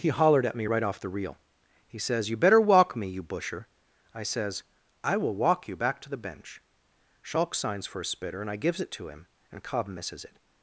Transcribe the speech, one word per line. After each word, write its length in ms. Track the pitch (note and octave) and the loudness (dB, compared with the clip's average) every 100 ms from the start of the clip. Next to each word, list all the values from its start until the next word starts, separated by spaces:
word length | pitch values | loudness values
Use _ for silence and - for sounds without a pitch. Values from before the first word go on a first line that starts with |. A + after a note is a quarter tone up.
He 80 | E3 | 0
hollered 380 | C3 D#3 D3 B2 | 4 6 6 4
at 80 | |
me 100 | A#2+ | -2
right 200 | A2 A2+ | 0 2
off 180 | G#2+ - | 0 -2
the 80 | G2 | -6
reel. 280 | G2 F#2 - _ _ _ _ | -4 -6 -8 _ _ _ _
He 140 | _ A2+ | _ -8
says 300 | - A#2 G#2+ | -2 -2 -2
You 80 | A2 | 4
better 240 | F3+ A3 | 4 6
walk 340 | G#3 F#3 F3+ | 8 8 8
me 140 | A#2 G2 | 0 -4
you 120 | F#2 | -6
busher. 460 | E2+ F2+ - F2 A2 _ _ _ _ | -6 -6 -6 -10 -12 _ _ _ _
I 80 | A#2 | -10
says 400 | G#2 A#2+ G#2 F#2+ - _ _ _ | -6 -2 -4 -6 -14 _ _ _
I 140 | B2+ G3+ | -2 0
will 180 | C#3+ | 0
walk 320 | G2 C3+ F3+ - | 2 2 2 -2
you 80 | |
back 240 | F2+ B2 - | -2 -2 -2
to 80 | C#3 | -10
the 60 | |
bench. 460 | C3+ G#2+ C#2+ - - _ _ _ _ _ _ | -8 -8 -12 -18 -20 _ _ _ _ _ _
Schalk 320 | - D3 E3+ | -4 -2 0
signs 320 | - A#2+ G2+ | -2 -4 -4
for 140 | - F#2+ | -6 -8
a 60 | |
spitter 360 | E2+ - F#2 F2+ | -8 -6 -8 -6
and 80 | G#2 | -6
I 60 | |
gives 240 | G#2 D#3 F3 | -2 -2 -2
it 140 | F3 | -8
to 160 | - E2+ | -8 -12
him 180 | D2 E2+ _ _ | -12 -20 _ _
and 100 | - | -16
Cobb 280 | - B2+ G2+ | -4 -4 -4
misses 340 | F2+ - - | -6 -10 -12
it. 160 | - _ _ _ | -16 _ _ _